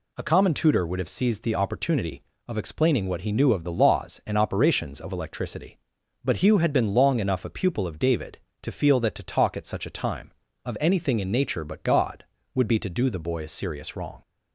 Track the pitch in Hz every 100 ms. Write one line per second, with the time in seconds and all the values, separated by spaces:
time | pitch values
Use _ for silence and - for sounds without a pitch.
0 | _ - - 170 196 143 156 113 85 90
1 | 90 - 123 110 120 92 98 95 - 151
2 | 82 85 _ _ - 107 - - 160 135
3 | 95 87 101 104 143 98 85 85 135 80
4 | - - - 104 107 98 151 - 73 71
5 | 92 92 78 - 90 - 62 - _ _
6 | _ _ 127 104 196 214 165 135 110 104
7 | 139 123 101 92 90 - 185 175 90 80
8 | 127 101 - - _ _ - - 147 131
9 | 113 - - - 110 - - 92 85 -
10 | 120 73 58 _ _ _ 127 107 156 185
11 | - 117 92 117 139 - 76 78 - 131
12 | 82 - - _ _ 131 117 113 98 87
13 | 131 98 80 82 78 - 92 73 67 -
14 | 85 - _ _ _